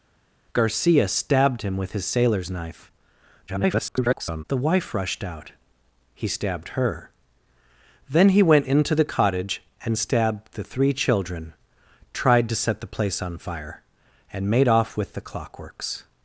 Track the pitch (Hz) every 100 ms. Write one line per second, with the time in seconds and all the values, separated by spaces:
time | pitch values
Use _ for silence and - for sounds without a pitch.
0 | _ _ _ _ _ - 113 - 175 160
1 | 101 - - 135 135 117 101 95 95 101
2 | - 123 120 104 87 92 82 - - _
3 | _ _ _ _ - 196 190 - - -
4 | 123 - - 80 - 131 139 185 - 104
5 | 92 - 95 80 - _ _ _ _ _
6 | _ _ 104 - 101 87 90 - 123 76
7 | - _ _ _ _ _ _ _ _ _
8 | - 147 196 190 175 151 135 143 147 156
9 | 151 - 104 92 98 - _ _ - 110
10 | - 120 110 104 _ - 98 - 139 135
11 | - 107 87 85 80 - _ _ _ _
12 | _ - 131 120 117 117 - 104 101 -
13 | 104 - 90 87 - 82 73 - _ _
14 | _ _ _ 95 98 117 131 113 110 -
15 | 98 - - 85 76 - 76 - - -
16 | _ _